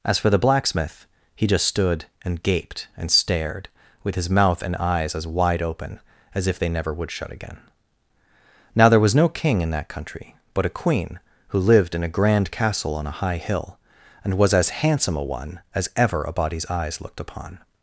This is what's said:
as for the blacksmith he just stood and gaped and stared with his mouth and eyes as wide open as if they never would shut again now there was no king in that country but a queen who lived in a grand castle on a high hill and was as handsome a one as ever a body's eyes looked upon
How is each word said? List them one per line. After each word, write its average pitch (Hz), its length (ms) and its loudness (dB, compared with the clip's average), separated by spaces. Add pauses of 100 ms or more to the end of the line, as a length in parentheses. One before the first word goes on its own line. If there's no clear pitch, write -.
as 101 140 0
for - 120 2
the 98 100 6
blacksmith 123 640 0 (300)
he 110 120 0
just 98 180 2
stood 90 400 0 (200)
and 87 160 -4
gaped - 460 -4 (100)
and 90 140 -4
stared 85 580 -2 (340)
with 98 120 -4
his 85 140 -4
mouth 95 340 4
and 87 140 -4
eyes 85 360 -2
as 82 140 -6
wide 87 340 0
open 82 380 -8 (340)
as 95 140 -2
if 92 100 -2
they 87 120 -2
never 82 240 -4
would 80 180 -8
shut - 200 -10
again - 260 -16 (1160)
now 113 160 8
there 110 120 8
was 107 140 4
no 160 120 6
king 139 340 0
in 82 100 0
that 76 180 -6
country - 480 -14 (160)
but 92 120 0
a 87 40 0
queen 101 500 -4 (300)
who 101 100 0
lived 95 360 6
in 85 80 0
a 85 60 -2
grand 101 420 2
castle 101 440 -2
on 76 120 -4
a 73 120 -8
high 90 200 -2
hill - 400 -6 (440)
and 92 140 -2
was 98 160 6
as 104 160 4
handsome 147 480 0
a 71 60 -4
one 69 380 -8 (120)
as 98 240 -4
ever 104 260 0
a 76 100 -6
body's 80 360 -4
eyes 82 320 -4
looked - 180 -12
upon - 400 -14 (240)